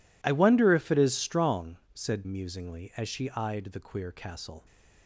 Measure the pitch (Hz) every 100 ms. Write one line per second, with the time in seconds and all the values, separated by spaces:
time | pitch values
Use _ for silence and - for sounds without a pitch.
0 | _ _ 139 143 202 240 220 165 - 143
1 | 139 - - 170 160 98 82 87 _ -
2 | - 107 98 95 92 90 87 82 92 -
3 | 110 - 131 - 110 104 101 95 - 101
4 | 90 - 98 82 - 80 _ _ _ _